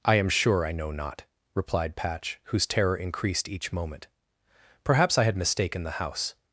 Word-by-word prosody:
"I 110 - +6
am 100 -2 +4
sure 95 -1 +4
I 80 - -3
know 80 -2 -5
not," 75 -3 -8 0.3
replied 80 -1 -2
Patch, 80 -1 -5
whose - - +2
terror 95 -3 +2
increased 90 +2 -2
each 95 -3 -6
moment. 85 -5 -7 0.8
"Perhaps - - +5
I - - +6
had 110 - +2
mistaken 90 0 0
the 80 - -6
house. - - -3
85 Hz, 175 wpm, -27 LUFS, 80-95 Hz, 0.8 s, I